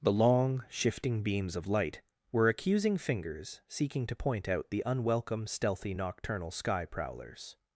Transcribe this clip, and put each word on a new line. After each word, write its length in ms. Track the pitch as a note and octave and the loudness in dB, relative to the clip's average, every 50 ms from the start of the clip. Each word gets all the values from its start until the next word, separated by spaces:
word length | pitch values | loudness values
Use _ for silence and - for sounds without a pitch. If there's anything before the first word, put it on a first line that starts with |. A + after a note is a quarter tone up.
| - | 4
The 80 | G#2 | 4
long, 520 | G2+ G#2 A2 A#2+ B2 B2+ B2+ C3 C3 C3 - | 4 6 6 6 6 6 4 2 0 -2 -6
shifting 540 | - - - - A#2 - - - B2+ A#2 G#2+ | -8 -8 0 0 0 0 0 -2 -2 -2 0
beams 340 | G#2 G#2+ G2 G2+ F#2+ F2+ E2 | 0 0 0 0 0 -2 -4
of 120 | F2+ D#2+ | -4 -2
light 340 | F#2 G2+ G#2+ F#2 D2+ - - _ _ _ _ _ _ | 0 2 2 2 0 -4 -10 _ _ _ _ _ _
were 180 | - A2+ A2+ A2+ | 2 4 4 4
accusing 480 | A2+ - - F#3 G3+ G#3 G3+ G#3+ G3+ | 4 2 2 2 2 4 4 2 0
fingers 640 | F#3 - - B2+ G2+ E2 E2+ D2+ D#2 D#2 - - - _ | 2 0 -2 -2 -2 -2 -6 -8 -8 -10 -12 -14 -16 _
seeking 400 | _ - - D3+ C#3 - C#3 B2 | _ -2 -2 -2 -2 0 -4 -4
to 80 | - A2+ | -4 -4
point 340 | - - C#3+ B2 G2+ - | -2 -2 -2 -2 -2 0
out 220 | - F#2 E2 - _ | 0 0 0 0 _
the 140 | G2+ G#2 - | -2 -2 0
unwelcome, 600 | A#2+ C3 C3 A#2 A2+ A2+ A#2 - - A2 A2 A2 | 0 0 2 2 2 2 2 0 -2 -4 -4 -4
stealthy 480 | G#2+ - - - G#2 G2 - - G#2 | -6 -4 0 0 0 0 0 -4 -4
nocturnal 600 | F#2+ F2+ F#2+ F2+ - - - - A2+ F#2+ E2+ E2 | -2 -2 -4 -4 -4 -6 -6 -4 -4 -4 -4 -6
sky 340 | - - - A#2 G2+ F2+ E2+ | -8 -4 -2 -2 -2 -2 -2
prowlers. 720 | - - F2 D#2+ C2 B1 A#1+ A#1+ A#1+ B1+ - - - - _ _ _ _ | -4 -4 -6 -4 -6 -6 -10 -12 -14 -14 -16 -16 -16 -18 _ _ _ _